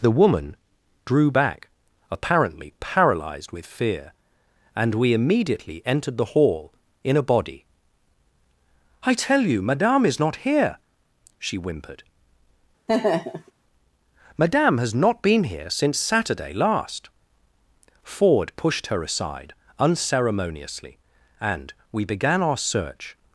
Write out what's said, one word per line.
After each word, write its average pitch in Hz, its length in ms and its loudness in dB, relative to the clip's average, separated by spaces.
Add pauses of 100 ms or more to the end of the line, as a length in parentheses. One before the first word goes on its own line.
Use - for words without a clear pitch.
The 117 100 4
woman 113 440 2 (500)
drew 147 260 4
back, 131 380 0 (400)
apparently 90 720 -2
paralyzed 80 720 0
with 85 140 -12
fear, 92 480 -4 (640)
and 110 200 0
we 120 180 4
immediately 123 720 0
entered 131 320 -2
the 113 160 -4
hall 90 400 2 (300)
in 131 120 0
a 147 80 2
body. 110 440 -2 (1400)
"I 254 100 2
tell 269 280 2
you 131 200 2
Madame 202 440 2
is 147 140 2
not 151 180 0
here," 277 420 0 (580)
she - 200 -8
whimpered. 82 460 -10 (2250)
"Madame 175 420 2
has 117 140 -2
not 196 300 2
been 214 220 4
here 85 240 -8
since 147 280 -2
Saturday 107 560 -2
last." 180 560 -4 (960)
Ford 143 540 2
pushed - 300 -4
her 95 140 -4
aside 73 520 -8 (260)
unceremoniously, 104 1200 -2 (400)
and 87 340 -4 (180)
we 107 120 -4
began 127 400 0
our 147 140 0
search - 600 -6 (180)